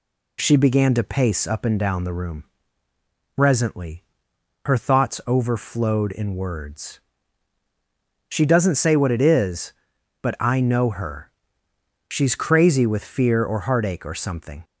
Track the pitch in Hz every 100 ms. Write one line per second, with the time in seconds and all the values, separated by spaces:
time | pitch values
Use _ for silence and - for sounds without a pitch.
0 | _ _ _ - - 143 135 135 135 120
1 | 107 - 123 98 82 107 120 104 98 92
2 | 90 87 87 78 - _ _ _ _ _
3 | _ _ _ - 143 127 117 - 85 82
4 | _ _ _ _ _ _ - 131 - 135
5 | 127 - - 127 120 113 - 120 113 110
6 | 104 - 104 92 95 82 73 76 - -
7 | _ _ _ _ _ _ _ _ _ _
8 | _ _ _ - 147 170 180 147 165 156
9 | 135 117 147 151 95 87 - _ _ _
10 | _ _ 123 - 117 131 127 123 123 92
11 | 82 73 - _ _ _ _ _ _ _
12 | _ - 135 - - 160 175 135 120 107
13 | - - 123 113 113 107 127 123 107 87
14 | 73 85 104 85 - 73 - _